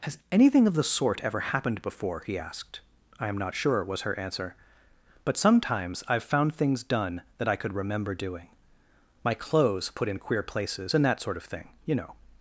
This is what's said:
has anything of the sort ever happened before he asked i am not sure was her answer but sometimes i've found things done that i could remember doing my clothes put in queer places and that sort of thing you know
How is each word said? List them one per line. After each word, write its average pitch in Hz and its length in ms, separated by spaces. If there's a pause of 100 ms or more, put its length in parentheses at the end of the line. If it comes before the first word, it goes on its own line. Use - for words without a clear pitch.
has - 160 (140)
anything 254 340
of 202 80
the 156 100
sort - 400
ever 110 160
happened 117 440
before 90 420
he 98 120
asked - 440 (400)
i 113 80
am 101 100
not 92 160
sure 123 300
was 95 200
her 101 140
answer 92 380 (680)
but 139 100
sometimes 117 720
i've 117 160
found 151 320
things 139 300
done 95 380 (140)
that 117 120
i 101 80
could 101 160
remember 98 420
doing 90 320 (760)
my 117 80
clothes 113 600
put 117 120
in 98 120
queer 107 240
places 98 500
and 147 120
that 123 160
sort 92 160
of 85 80
thing - 240 (160)
you 156 100
know 98 200 (260)